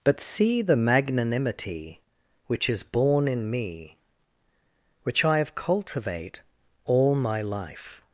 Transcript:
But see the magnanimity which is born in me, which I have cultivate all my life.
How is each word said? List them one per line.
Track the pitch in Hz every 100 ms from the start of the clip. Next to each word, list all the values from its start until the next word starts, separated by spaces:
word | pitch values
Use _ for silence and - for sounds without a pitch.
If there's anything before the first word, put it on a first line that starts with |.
But | - 139
see | - - 220 240
the | 190
magnanimity | 131 117 127 139 127 117 120 131 - 101 82 78 - _ _ _ _ _
which | 117 -
is | 110
born | - 120 139 143 143
in | 123 107
me, | 123 104 82 80 _ _ _ _ _ _ _ _ _ _ _
which | - - 160
I | 156
have | 151 -
cultivate | - 196 196 139 104 85 87 - _ _ _ _ -
all | 127 135 143
my | 120 110
life. | 104 101 85 76 - - _